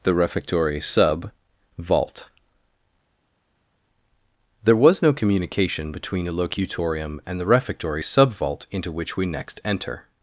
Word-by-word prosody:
The 90 - +2
Refectory 85 -3 -1
Sub 75 +3 +3 0.5
vault. 85 0 -2 2.4
There 115 +1 +7
was 155 +11 +6
no 155 -3 +5
communication 95 - -1
between 90 +3 -5
the 85 - -5
locutorium 85 -4 -4
and 90 0 -7
the 90 - -5
refectory 85 -9 +1
sub 135 - +5
vault 70 -8 -5
into 90 -3 -6
which 85 0 -6
we 95 -1 -2
next 80 - -8
enter. - - -5
90 Hz, 125 wpm, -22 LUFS, 80-100 Hz, 2.4 s, There